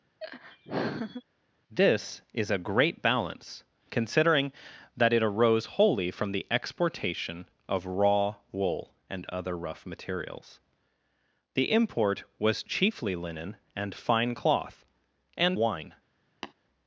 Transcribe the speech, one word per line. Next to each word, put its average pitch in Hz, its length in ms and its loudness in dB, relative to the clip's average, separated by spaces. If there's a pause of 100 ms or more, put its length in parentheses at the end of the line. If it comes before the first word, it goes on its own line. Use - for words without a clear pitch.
(1700)
This 123 520 2 (100)
is 107 200 -2
a 95 80 2
great 104 420 0
balance, - 640 -4 (260)
considering 143 640 2 (440)
that 117 180 4
it 113 80 4
arose 113 440 4
wholly 120 440 2
from 101 220 -2
the 98 180 -4
exportation 92 960 -4 (220)
of 92 180 0
raw 101 500 2 (160)
wool 95 420 -2 (140)
and 92 220 -8
other 90 260 -4
rough 82 300 -8
materials. - 760 -10 (960)
The - 180 2
import 113 520 2 (140)
was 107 260 2
chiefly 120 520 0
linen 87 400 -8 (180)
and 101 200 -6
fine 117 400 0
cloth, 117 500 -2 (540)
and 185 200 0
wine. 95 380 -2 (920)